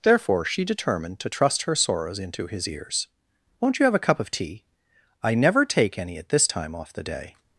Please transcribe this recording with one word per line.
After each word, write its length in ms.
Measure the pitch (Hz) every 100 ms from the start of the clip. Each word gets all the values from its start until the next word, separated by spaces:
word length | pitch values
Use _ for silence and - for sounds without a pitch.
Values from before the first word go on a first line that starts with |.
Therefore 420 | 220 226 - 92
she 200 | 82 -
determined 540 | 185 214 - 90 82 92
to 100 | -
trust 340 | - 143 -
her 120 | -
sorrows 440 | 156 - 87 80 98
into 280 | 92 - 90
his 200 | 101 87
ears. 400 | 73 - - - _ _ _ _ _
"Won't 200 | 254 254
you 60 |
have 100 | 269
a 40 | 202
cup 200 | - 156
of 120 | 107
tea?" 320 | - 85 98 _ _ _ _ _ _
"I 140 | 110
never 300 | 113 147 240
take 340 | 285 - 107 -
any 180 | 87 82
at 120 | -
this 180 | 147 -
time 280 | 90 78
off 200 | 82 78
the 100 | -
day." 320 | 82 73 78 _ _